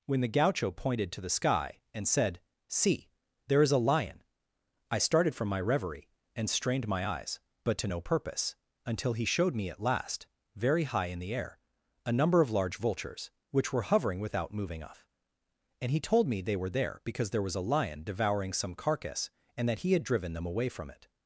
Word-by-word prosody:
when 135 -2 +1
the 125 - +2
Gaucho 150 - +3
pointed 115 -8 -2
to 95 - -7
the 90 - -7
sky, - - +2
and 105 -2 -4
said," 105 -11 +3 0.3
See! - - +2 0.4
there 140 +1 +6
is 150 -2 +6
a 140 - +6
lion!' 115 -2 +1 0.7
I - - +1
started 160 -1 +4
from 115 - -3
my 95 -1 -1
reverie, - - -1 0.3
and 110 -2 -1
strained 125 -2 +1
my 95 -3 -1
eyes, - - -4 0.2
but - - +1
to - - 0
no 85 -3 -2
purpose, 85 - -1 0.3
until 115 +1 -1
he 115 0 -2
showed 175 - +3
me 100 -5 -3
at - - -13
last, - - -1 0.3
very 140 +10 +3
high 120 -10 0
in 90 0 -7
the 90 - -5
air, - - -5 0.5
a 120 - -1
number 165 +8 +6
of 140 - +2
large 95 -4 0
vultures, - - -3 0.2
which 135 -1 +2
were 125 - +1
hovering 150 - +2
without 105 0 -3
moving; 90 -6 -5
off 80 - -16 0.8
and 125 +1 -2
he 155 - +3
told 230 +5 +4
me 100 -5 -1
they 100 +2 -1
were 95 0 -3
there 135 +4 -2
because 115 -2 -3
there 110 -1 0
was 95 -3 -3
a - - -1
lion 75 +1 0
devouring 100 -1 -1
some 90 -1 -1
carcass, 155 +6 -2 0.3
and 120 0 -1
that 115 - 0
he 185 +1 +1
had 175 -4 +4
driven 105 -10 -1
them 85 +1 -6
away 115 +9 -1
from - - -10
it. - - -23
115 Hz, 205 wpm, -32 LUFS, 95-135 Hz, 0.8 s, there